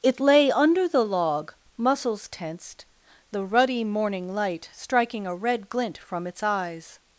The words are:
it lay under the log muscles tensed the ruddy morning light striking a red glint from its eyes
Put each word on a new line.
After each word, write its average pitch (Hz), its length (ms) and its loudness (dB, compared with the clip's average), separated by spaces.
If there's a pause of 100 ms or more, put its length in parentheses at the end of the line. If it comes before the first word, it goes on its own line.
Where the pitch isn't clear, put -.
it 254 160 2
lay 277 320 6
under 330 360 4
the 277 160 2
log 165 500 -2 (240)
muscles 240 500 -2
tensed - 580 -12 (460)
the 196 140 -4
ruddy 240 380 2
morning 202 500 -4
light 196 380 -4
striking 233 560 -2
a 175 80 -4
red 220 320 -4
glint 240 300 -4
from 175 280 -8
its 180 160 -10
eyes 180 580 -4 (200)